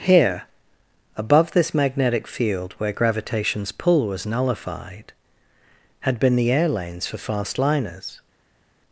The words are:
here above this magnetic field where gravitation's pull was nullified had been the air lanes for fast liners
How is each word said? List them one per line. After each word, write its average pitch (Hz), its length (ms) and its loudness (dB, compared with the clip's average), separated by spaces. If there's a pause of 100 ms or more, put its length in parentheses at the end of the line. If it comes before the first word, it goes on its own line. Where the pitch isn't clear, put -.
here 123 440 4 (680)
above 147 340 4
this - 220 2
magnetic 131 520 0
field 92 520 -2
where 107 160 -2
gravitation's 107 800 -2
pull 160 340 2
was 95 180 -6
nullified 107 880 -4 (880)
had 123 220 -2
been 127 160 4
the 120 160 2
air 160 160 2
lanes 87 360 -4
for - 120 -8
fast 104 420 -4
liners 131 640 -2 (720)